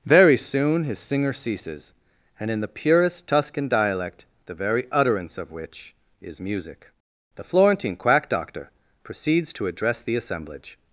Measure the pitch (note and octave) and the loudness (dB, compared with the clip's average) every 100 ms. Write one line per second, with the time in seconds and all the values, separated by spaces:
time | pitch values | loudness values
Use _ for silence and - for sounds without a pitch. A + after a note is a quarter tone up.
0 | B2+ E3 F3+ B2+ - C3+ D3 E3 D3+ G2 | 6 8 8 6 2 -2 0 0 -2 -8
1 | - C#3 C#3 B2 A#2+ G2+ - D2 - _ | -4 -2 -2 -4 -6 -6 -8 -12 -14 _
2 | _ _ _ _ G#2+ G#2+ G#2+ - D3+ E3 | _ _ _ _ -6 -4 -6 -4 2 4
3 | F3 - - D3 C#3+ - C#3 A#2 G#2 F#2+ | 4 -2 0 0 0 -6 0 2 2 0
4 | F2+ - - _ - E2 G2 A#2 - C#3+ | -6 -10 -20 _ -16 -6 -2 -2 0 0
5 | C3 G2+ E2+ - E2+ E2 D#2+ - - _ | 2 0 -4 -10 -10 -10 -12 -14 -18 _
6 | _ _ F#2 D#2+ F#2 G#2 E2 C#2+ - _ | _ _ -18 -10 -6 -6 -8 -18 -20 _
7 | _ _ _ - - F3+ G3+ G3 A#2 F2 | _ _ _ -18 0 4 4 4 -4 -2
8 | A#2+ C#3+ - G2 D#2 D#2 C#2+ _ _ _ | 2 2 2 -4 -4 -12 -14 _ _ _
9 | - - D3+ E3 E3 - G2 F2 A2 A#2 | -16 -6 0 0 -2 -6 -6 -2 -4 -2
10 | - A#2 - E2+ D#2 D2 - - _ | -4 -4 -4 -8 -8 -14 -16 -20 _